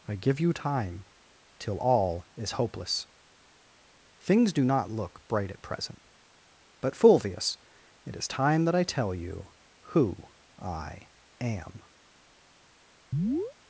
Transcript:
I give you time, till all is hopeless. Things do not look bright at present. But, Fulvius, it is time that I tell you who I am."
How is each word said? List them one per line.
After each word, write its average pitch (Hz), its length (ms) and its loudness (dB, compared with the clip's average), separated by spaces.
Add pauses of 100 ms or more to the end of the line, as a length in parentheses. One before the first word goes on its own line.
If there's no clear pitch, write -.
I 107 80 -4
give 135 240 0
you 170 120 2
time, 110 540 -4 (540)
till 104 180 -4
all 98 480 2 (140)
is 113 140 -8
hopeless. - 560 -4 (1080)
Things 208 360 4
do 139 100 2
not 127 260 2
look 107 380 -8
bright 101 240 0
at - 100 -16
present. - 400 -10 (800)
But, 135 140 -2
Fulvius, 117 640 4 (480)
it - 100 -10
is 101 120 -8
time 156 380 2
that 170 100 2
I 180 80 2
tell 107 300 -2
you 87 400 -10 (380)
who 120 380 2 (300)
I 87 480 -10 (320)
am." 107 420 -8 (1900)